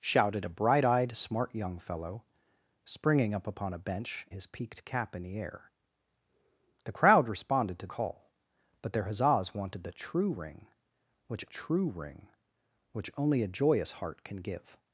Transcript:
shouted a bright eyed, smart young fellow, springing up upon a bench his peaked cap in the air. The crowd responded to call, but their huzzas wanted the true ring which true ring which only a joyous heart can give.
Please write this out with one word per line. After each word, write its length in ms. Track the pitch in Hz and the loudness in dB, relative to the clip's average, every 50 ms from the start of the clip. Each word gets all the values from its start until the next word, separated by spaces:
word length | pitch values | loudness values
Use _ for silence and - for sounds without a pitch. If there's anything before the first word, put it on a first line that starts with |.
shouted 420 | - - - 135 107 104 101 104 95 | -2 4 4 4 4 4 2 -2 -4
a 60 | 90 | -4
bright 340 | 85 - 104 113 135 147 135 | -4 2 4 4 6 6 6
eyed, 320 | 123 123 123 127 123 117 | 6 4 4 2 0 -2
smart 380 | - - - 110 113 123 - - | -8 -6 -4 -2 -2 -2 -2 -4
young 260 | 110 101 90 90 87 | -6 -4 -4 -6 -8
fellow, 440 | - - 87 82 82 82 98 117 _ _ _ _ _ _ _ _ _ _ _ _ _ | -8 -8 -6 -6 -6 -8 -8 -10 _ _ _ _ _ _ _ _ _ _ _ _ _
springing 500 | - - - - 151 151 143 120 104 104 | -14 -14 0 2 4 4 4 4 2 0
up 120 | 98 - | -4 -4
upon 280 | 107 98 - 101 95 90 | -6 -8 -6 -6 -6 -6
a 60 | 85 | -6
bench 460 | 92 101 92 98 110 - - - - _ | -6 -4 -4 -4 -6 -8 -8 -10 -12 _
his 180 | 95 95 - | -12 -12 -12
peaked 380 | - - - 123 113 - - _ | -12 -8 -10 -10 -10 -10 -18 _
cap 300 | - - 123 110 - - | -6 -4 -4 -4 -4 -8
in 100 | 90 90 | -10 -8
the 140 | 92 95 107 | -8 -6 -6
air. 340 | 98 85 85 - - _ _ _ _ _ _ _ _ _ _ _ _ _ _ _ _ _ _ _ _ _ _ _ _ | -6 -8 -10 -12 -18 _ _ _ _ _ _ _ _ _ _ _ _ _ _ _ _ _ _ _ _ _ _ _ _
The 80 | - | -12
crowd 360 | 104 - - 185 220 180 131 113 | -2 6 8 8 10 8 6 4
responded 500 | 101 - - - 135 135 117 92 90 - | -4 -6 -2 0 0 2 2 0 -4 -8
to 60 | - | -10
call, 460 | 87 - - 113 87 - _ _ _ _ _ _ _ _ _ _ _ _ _ | -10 -4 -4 -4 -4 -4 _ _ _ _ _ _ _ _ _ _ _ _ _
but 120 | - 107 - | -8 -2 -2
their 100 | 113 92 | 0 0
huzzas 500 | 95 104 101 127 143 143 104 92 - - | 0 0 4 4 6 6 4 2 -2 -6
wanted 300 | 104 98 92 - 92 87 | -6 -6 -6 -8 -8 -10
the 80 | 95 | -10
true 420 | - - - - - 165 202 202 | -10 -10 -12 -4 -2 0 0 0
ring 360 | 143 92 78 76 73 - - _ _ _ _ _ _ _ _ _ _ _ _ | -2 -4 -6 -10 -12 -16 -20 _ _ _ _ _ _ _ _ _ _ _ _
which 180 | _ 120 101 - | _ -8 -8 -8
true 440 | _ - - - - 160 185 196 156 | _ -12 -14 -4 0 0 0 0 0
ring 380 | 95 85 76 71 69 - 98 - _ _ _ _ _ _ _ _ _ _ _ _ | -2 -6 -10 -10 -12 -14 -20 -20 _ _ _ _ _ _ _ _ _ _ _ _
which 200 | _ 113 95 - - | _ -8 -8 -8 -4
only 260 | - 143 151 147 123 | 0 2 2 4 2
a 60 | 110 95 | 2 0
joyous 440 | 90 - 139 151 151 104 80 - | 0 2 4 4 4 4 2 -2
heart 300 | - - 92 82 - _ | -6 -6 -8 -8 -8 _
can 140 | _ - 104 | _ -12 -10
give. 400 | 95 90 101 92 85 _ - - _ _ _ | -8 -6 -8 -8 -8 _ -18 -20 _ _ _